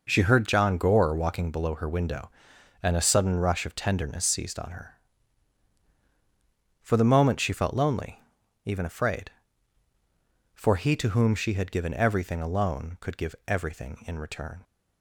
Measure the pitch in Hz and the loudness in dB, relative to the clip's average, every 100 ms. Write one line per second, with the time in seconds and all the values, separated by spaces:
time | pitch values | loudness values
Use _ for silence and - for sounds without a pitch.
0 | - - 95 123 107 104 101 90 90 110 | 0 2 4 4 4 2 2 2 4 4
1 | 80 80 82 - 85 80 82 78 78 85 | 4 2 -2 -2 -4 -2 -4 -4 -4 -2
2 | 85 71 - _ - - _ _ 90 85 | -2 -4 -10 _ -20 -20 _ _ 0 2
3 | - 104 95 90 90 85 - - 101 92 | 4 4 2 2 2 0 -4 -4 -2 -2
4 | 76 85 - - - - - 90 - _ | -2 -4 -2 -2 -6 -8 -10 -12 -16 _
5 | _ _ _ _ _ _ _ _ _ _ | _ _ _ _ _ _ _ _ _ _
6 | _ _ _ _ _ _ _ _ - 113 | _ _ _ _ _ _ _ _ 0 4
7 | 113 135 139 107 - 98 90 120 147 120 | 6 6 6 2 -2 -2 -2 0 0 -2
8 | - - _ _ _ _ - 95 85 - | -6 -14 _ _ _ _ -6 -4 -6 -2
9 | 120 90 - _ _ _ _ _ _ _ | -2 -2 -10 _ _ _ _ _ _ _
10 | _ _ _ _ _ _ - 95 143 151 | _ _ _ _ _ _ 0 2 2 0
11 | 117 113 113 107 - 95 90 90 85 - | 0 2 2 2 -2 -2 -2 -4 -4 0
12 | 113 101 87 85 82 95 98 69 78 87 | 0 0 -2 -6 -2 -2 -2 -2 -8 -10
13 | - - 80 - - 98 80 - 65 82 | -10 -6 -8 -8 -4 -4 -4 -10 -14 -12
14 | - 82 78 - 78 82 _ _ _ _ | -10 -10 -8 -10 -10 -12 _ _ _ _